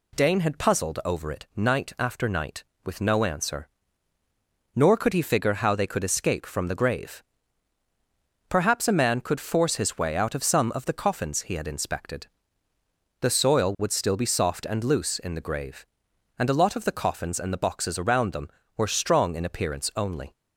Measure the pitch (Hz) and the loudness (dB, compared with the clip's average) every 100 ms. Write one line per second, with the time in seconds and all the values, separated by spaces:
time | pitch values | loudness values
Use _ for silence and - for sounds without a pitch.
0 | _ - 143 190 160 143 - 196 82 73 | _ 2 2 4 0 2 2 2 0 -4
1 | 90 87 78 73 - - 113 135 - - | -4 -2 -4 -8 -10 -2 0 0 -2 -4
2 | 123 - 120 87 76 - _ _ - - | -6 -2 -2 -2 -4 -10 _ _ -10 -2
3 | 98 107 104 73 - 71 71 _ _ _ | 2 2 2 -2 -6 -8 -10 _ _ _
4 | _ _ _ _ _ _ _ 117 156 220 | _ _ _ _ _ _ _ 4 6 6
5 | 233 185 147 113 104 101 110 104 101 - | 2 0 2 2 2 2 2 2 0 -2
6 | 92 - - 107 - - 90 82 123 92 | -2 0 0 -2 -4 -4 -4 0 0 0
7 | - - _ _ _ _ _ _ _ _ | -8 -16 _ _ _ _ _ _ _ _
8 | _ _ _ _ _ 185 180 233 - 185 | _ _ _ _ _ 2 4 2 2 4
9 | 123 120 - 147 - 170 165 - 104 - | 4 2 -2 -4 0 2 2 0 -2 0
10 | 80 80 110 139 - 165 117 127 - - | -2 0 0 -2 2 2 2 0 -4 0
11 | 208 - 78 73 - 85 78 73 - 76 | -2 -2 -4 -4 -4 -6 -4 -6 -6 -6
12 | - 71 - _ _ _ _ _ _ _ | -6 -12 -12 _ _ _ _ _ _ _
13 | _ _ 127 - 131 147 92 101 104 - | _ _ 0 2 4 6 4 0 -2 0
14 | 104 98 120 - 90 - - 110 120 135 | 0 0 0 2 2 0 -4 -2 2 0
15 | 85 - 90 82 76 76 67 - - _ | 0 -6 -6 -6 -4 -6 -6 -12 -20 _
16 | _ _ _ - 123 139 190 - - - | _ _ _ -4 0 4 2 2 -4 -2
17 | 98 - 85 85 92 92 95 - - 87 | -4 -2 -6 -4 -4 -2 -2 -2 -6 -2
18 | 90 123 110 73 71 _ _ - 107 - | 0 0 0 -4 -10 _ _ -4 -2 -2
19 | - 165 95 80 87 - 85 71 - - | 2 2 2 -2 -6 -2 -4 -2 -6 -4
20 | 101 80 69 _ _ | -4 -6 -10 _ _